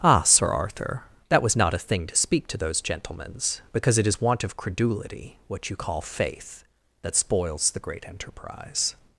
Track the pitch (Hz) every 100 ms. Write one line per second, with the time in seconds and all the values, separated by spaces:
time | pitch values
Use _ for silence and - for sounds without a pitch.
0 | 175 107 - - - - 98 - - 123
1 | - - _ 160 113 113 87 87 - 95
2 | 82 - - 165 - - 80 80 - 78
3 | - 82 - - - - - 113 - 113
4 | 104 - 117 120 98 - - 90 117 104
5 | - - - - _ 98 - 98 - 78
6 | - - 78 78 - - _ _ _ _
7 | 85 - - 101 87 76 - - - 80
8 | - 98 - - - - - - - -
9 | _